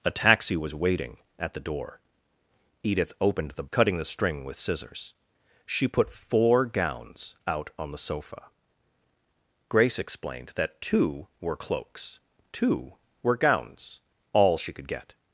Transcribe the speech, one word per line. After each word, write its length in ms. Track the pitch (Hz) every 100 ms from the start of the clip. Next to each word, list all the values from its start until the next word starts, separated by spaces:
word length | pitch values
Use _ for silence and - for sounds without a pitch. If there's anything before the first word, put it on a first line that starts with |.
A 80 | 90
taxi 460 | - 110 113 - 85
was 160 | 76
waiting 440 | 76 90 90 62 52 _ _
at 160 | 80
the 60 | -
door. 400 | 73 73 64 - _ _ _ _ _ _ _ _
Edith 320 | 107 95 85 -
opened 300 | 98 95 76
the 180 | 78 71
cutting 260 | 110 107 87
the 80 | 78
string 400 | - 98 73 67
with 140 | -
scissors. 540 | - 82 - - - _ _ _ _ _ -
She 220 | - 131
put 240 | - 110
four 540 | - _ 113 117 123 123
gowns 680 | 104 82 60 - - - - -
out 240 | 78 76 -
on 120 | 76
the 60 | 71
sofa. 460 | - 76 - - - _ _ _ _ _ _ _ _ _ _ _ _
Grace 300 | 110 123 -
explained 540 | - - 78 64 80 -
that 260 | 80 _
two 460 | - 220 98 71 - _
were 160 | 85
cloaks, 680 | 76 - 69 - - - - _ _ _
two 420 | - 247 - 65 - _ _
were 140 | 120 120
gowns 640 | 151 101 58 - - - _ _ _
all 240 | 107 98 82
she 160 | -
could 140 | - 67
get. 260 | 65 - _ _